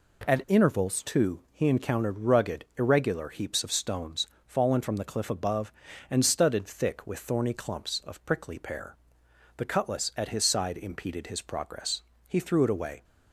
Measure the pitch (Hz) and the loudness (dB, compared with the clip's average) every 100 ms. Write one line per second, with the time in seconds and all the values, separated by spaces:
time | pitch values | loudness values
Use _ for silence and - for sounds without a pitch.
0 | _ _ - 135 - 196 175 107 95 - | _ _ 2 2 6 6 6 4 -2 -2
1 | - 151 98 85 _ _ 151 127 - 117 | 0 2 2 0 _ _ 2 2 2 0
2 | 110 98 110 123 98 80 - - 120 143 | 0 0 4 4 4 -6 -10 -2 4 4
3 | 123 85 76 - 101 - - - - 92 | 4 -4 -6 -6 -4 -4 -2 -4 -2 -6
4 | 80 80 - _ _ - 127 127 120 104 | -6 -8 -8 _ _ 0 2 2 0 -4
5 | 98 117 - 90 101 107 107 _ - - | -2 -6 -4 -2 -2 -2 -4 _ -20 -20
6 | - 127 127 - 165 110 101 - 98 - | -2 2 2 4 4 4 -4 -2 -2 -2
7 | - 95 - 120 120 117 - 87 - - | -10 -10 -4 -2 0 -4 -6 -8 -6 -8
8 | - - - 160 - 80 - 69 - - | -10 -16 -4 -4 -4 -12 -8 -10 -10 -18
9 | _ _ _ _ _ - - 196 - 92 | _ _ _ _ _ -10 -2 -2 -2 -4
10 | - - 107 110 - 110 92 87 101 87 | -4 -4 -4 0 2 2 -2 -4 -8 -8
11 | 95 85 - - - 80 76 - - - | -8 -8 -8 -10 -6 -8 -8 -8 -6 -6
12 | _ _ _ 180 - 170 123 92 80 71 | _ _ _ -4 2 2 4 2 -4 -10
13 | _ _ _ | _ _ _